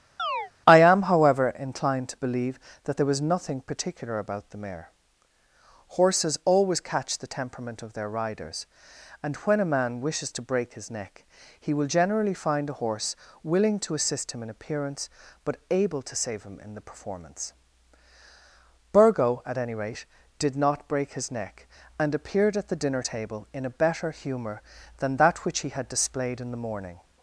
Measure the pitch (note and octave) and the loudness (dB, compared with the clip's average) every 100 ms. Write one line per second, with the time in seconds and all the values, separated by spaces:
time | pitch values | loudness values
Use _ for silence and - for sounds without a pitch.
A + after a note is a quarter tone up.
0 | _ - D#5+ C5+ G4 _ - E3 E3+ F#3+ | _ -8 -6 -6 -8 _ 10 10 10 6
1 | F#3 E3+ D3+ C3 B2+ - C3+ - D3 C3 | 4 6 6 6 0 -2 -10 -2 -2 -2
2 | B2+ - C3 B2 B2 C3 - - - C#3+ | -6 -6 -4 -2 -2 -6 -18 -12 -6 0
3 | C#3+ C#3 D3+ F3+ - C3+ - D3+ F3+ - | 2 2 0 -2 -2 -8 -8 -8 -8 -8
4 | A#2+ A2 G2+ G2+ - G#2 G#2 E2+ - _ | -6 -6 -4 -8 -10 -12 -10 -10 -14 _
5 | _ _ _ _ _ _ _ - _ - | _ _ _ _ _ _ _ -20 _ 2
6 | F#3 F#3 E3 - - F#3+ G3 E3 - D#3 | 4 4 -2 0 4 4 4 0 -2 -4
7 | - - B2+ - B2+ - A#2+ A2+ A2+ G#2+ | -4 -10 -8 -8 -8 -8 -12 -10 -12 -8
8 | G#2 A2 A2+ G#2 D#2+ - - _ - - | -6 -4 -6 -6 -10 -10 -14 _ -20 -20
9 | - - D3+ C#3 - G#3 F3+ C#3 B2 A#2+ | -20 -10 -8 -4 0 0 2 2 0 -2
10 | C#3+ - C3+ - - B2+ A#2+ - - A2+ | -4 -4 -6 -8 -2 -2 -2 -10 -10 -10
11 | F#2+ - _ - - - - D3 C#3+ E3+ | -10 -16 _ -20 -20 -10 -4 -2 0 2
12 | F#3 A3 G#3 F3+ E3 D3 D3 C3 A#2 G#2+ | 2 2 0 -2 -2 -2 -2 -4 -4 -4
13 | - - - - D#3 F3+ G#3+ G#3 - D3+ | -6 -10 -18 -14 -2 2 2 0 -4 -4
14 | - C#3+ - B2 A2+ A2 - D3 C#3+ C#3+ | -2 -4 -6 -10 -10 -12 -6 -4 -4 -8
15 | - - - - - C#3+ _ F#3 G3+ D3 | -12 -14 -20 -8 -8 -8 _ 0 0 -2
16 | - - - G#2+ G2+ G2 G#2+ G#2 - - | -6 -6 -6 -6 -10 -16 -14 -14 -16 -14
17 | - F#2 D#2+ C#2+ - _ _ _ _ _ | -10 -10 -12 -14 -14 _ _ _ _ _
18 | _ - - - - - _ _ _ G3 | _ -20 -20 -20 -20 -20 _ _ _ 8
19 | A3 G#3 A#2+ B2+ - B2+ A#2+ A2+ G#2 - | 8 8 2 2 -4 -4 -2 -4 -6 -8
20 | - _ _ _ D3 C3+ C#3+ D3 - C#3+ | -16 _ _ _ -2 2 2 0 -2 -2
21 | C#3+ C#3+ - A#2+ F#2+ - - - - - | -2 -6 -6 -8 -8 -12 -20 -20 -18 -2
22 | D3+ D3+ - G3 G#3 G3+ - E3+ C#3+ C3+ | 0 0 0 2 2 2 -4 -2 0 -2
23 | - A#2 A2 G#2+ G2+ C#3 C3 - D#3+ E3 | -4 -6 -8 -10 -10 -8 -8 2 2 2
24 | E3 D#3 C#3+ C3 A2+ G#2+ - - - - | -6 -6 -6 -6 -6 -10 -16 -20 -20 -4
25 | C3+ C3+ D#3 - F3 - C#3+ C#3 B2 B2 | -2 6 6 6 -4 -4 -6 -6 -6 -4
26 | - C3+ B2 B2 B2 A#2+ A#2 G#2 F#2 F2 | -4 -2 -4 -4 -8 -6 -6 -6 -8 -14
27 | _ _ | _ _